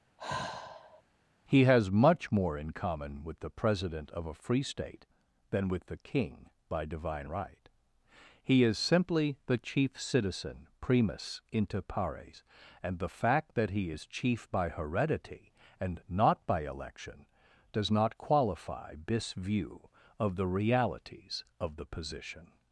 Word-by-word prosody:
He 135 -2 +9
has 120 -7 +7
much 145 - +6
more 90 -8 +1
in 80 +2 -7
common 70 -3 -5
with 80 -2 -10
the 80 - -8
President 85 -4 -1
of 85 -1 -7
a 80 - -8
free 125 - 0
State 140 - -7 0.4
than 95 -1 0
with 90 -3 -3
the - - -9
King - - -4 0.2
by - - -3
Divine 75 -2 -6
right. - - -8 0.7
He 130 - +6
is 110 -5 +4
simply 165 -5 +3
the 125 -2 +2
chief 135 +3 0
citizen, 100 - -1
primus 120 -6 +1
inter 105 -3 -1
pares, - - -6 0.4
and 90 0 -4
the 85 -1 -4
fact 155 - +2
that 110 -3 +1
he 95 -3 -2
is 75 -1 -9
chief 120 -3 -2
by 90 -5 0
heredity 75 -3 -3 0.3
and 90 -4 -4
not - - +4
by - - +1
election 70 -2 -11 0.5
does 105 -1 0
not 110 +1 +3
qualify 125 - 0
this 115 +2 -1
view 100 +1 -4 0.3
of 100 -4 -1
the 95 -2 0
realities 110 +5 0 0.2
of 75 - -5
the 85 - -10
position. 80 -3 -10
100 Hz, 140 wpm, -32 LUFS, 85-120 Hz, 0.7 s, He